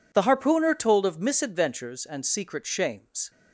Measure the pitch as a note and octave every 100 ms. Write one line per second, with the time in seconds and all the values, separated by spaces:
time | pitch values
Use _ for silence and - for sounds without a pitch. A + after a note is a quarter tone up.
0 | _ G#3 G3 C4 C4+ D#4+ D#4+ D#4 A3+ G#3
1 | G3 D#3+ A3 - C4+ F3 D#3 - A#2+ B2+
2 | - C#3+ C3 - F#3+ D3+ - - E3+ G#2
3 | _ - - _ _